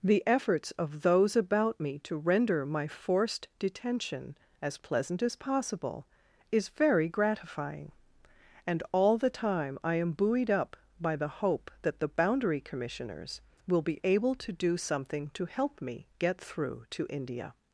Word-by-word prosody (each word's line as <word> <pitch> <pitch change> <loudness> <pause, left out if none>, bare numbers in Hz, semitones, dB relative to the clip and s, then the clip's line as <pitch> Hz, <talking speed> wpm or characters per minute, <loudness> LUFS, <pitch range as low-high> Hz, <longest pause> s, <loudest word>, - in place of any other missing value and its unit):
The 200 0 +5
efforts 230 - +3
of 150 -3 -4
those 185 +4 +6
about 220 0 +3
me 145 -2 -4
to 160 +2 -6
render 175 - +3
my 150 +1 -2
forced 190 +7 0
detention 195 - -3 0.2
as 145 -1 -4
pleasant 175 +6 -2
as 240 0 +1
possible 255 -8 -3 0.4
is 220 -2 +2
very 295 - +4
gratifying, 165 - -2 0.7
and 175 -1 0
all 200 +5 +6
the 260 - +4
time 180 - -2
I 165 +1 +1
am 170 0 +1
buoyed 225 - +2
up 200 -2 +2 0.2
by 165 -2 0
the 150 +4 -5
hope 195 -3 +1
that - - -1
the 155 - +1
Boundary 170 - +2
Commissioners 125 - -8 0.3
will 175 -3 +3
be 155 -2 -3
able 210 +8 +4
to 225 -4 -8
do 175 0 +1
something 145 -2 -3
to 180 - -3
help 270 - -3
me 125 -3 -8
get 180 +1 +1
through 135 -7 -6
to - - -3
India. 130 -3 -7
175 Hz, 155 wpm, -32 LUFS, 150-215 Hz, 0.7 s, those